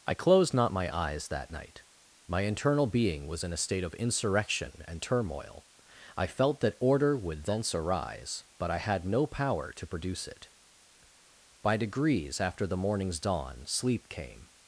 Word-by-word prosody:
I - - +2
closed 185 -3 +6
not 120 -4 +4
my 90 -3 -2
eyes 80 -4 -2
that - - -7
night. - - -13 0.4
My 90 +2 0
internal 140 +8 +3
being 95 - +1
was 85 +2 -5
in 90 -2 -5
a - - -5
state 95 -2 0
of 85 - -6
insurrection 105 -3 0
and 80 0 -10
turmoil; 95 - -3 0.5
I - - +1
felt 140 +2 +1
that - - +2
order 140 +3 +5
would 80 - -7
thence 105 +5 0
arise, 90 +3 -3
but 85 -1 -2
I 85 - 0
had 95 -2 -1
no 120 +11 +2
power 140 -2 -2
to - - -11
produce 90 +1 -5
it. - - -15 1.1
By 105 0 +4
degrees, 115 - 0
after - - -1
the 95 - -3
morning's 95 -3 -1
dawn, 70 -9 -3
sleep 125 +8 0
came. - - -12
100 Hz, 170 wpm, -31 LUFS, 85-125 Hz, 1.1 s, closed